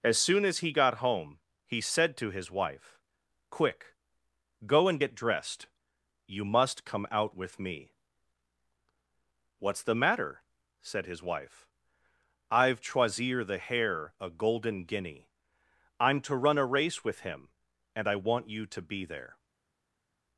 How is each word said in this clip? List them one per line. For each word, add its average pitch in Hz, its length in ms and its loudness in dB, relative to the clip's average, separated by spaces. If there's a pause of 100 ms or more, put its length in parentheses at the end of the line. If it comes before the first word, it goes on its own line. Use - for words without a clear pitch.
As 117 140 4
soon 202 280 4
as 185 140 0
he 170 120 -2
got 135 240 4
home, 92 420 -2 (260)
he 120 160 -4
said 165 380 2
to 110 140 -4
his 90 180 -8
wife: 90 500 -4 (520)
"Quick! - 440 -2 (720)
go 147 220 6
and 170 120 0
get 135 200 -2
dressed. - 500 -2 (640)
You 98 160 -6
must 120 400 2
come 101 260 -6
out 107 240 -2
with 92 240 -10
me." 90 360 -8 (1600)
"What's 98 240 -2
the 113 140 0
matter?" 123 480 -2 (360)
said 95 260 -6
his 87 140 -10
wife. 80 480 -8 (800)
"I've 127 320 4
choisir 123 640 0
the 95 140 -2
Hare 95 600 -2
a 92 100 -8
golden 107 540 -2
guinea. 90 460 -8 (680)
I'm 135 220 4
to 139 160 -4
run 143 220 4
a 139 80 2
race 143 360 0
with - 200 -4
him, 71 260 -10 (480)
and 107 100 -2
I 101 80 2
want 110 340 0
you 107 180 -8
to 101 140 -10
be 95 240 -8
there." 73 360 -14 (960)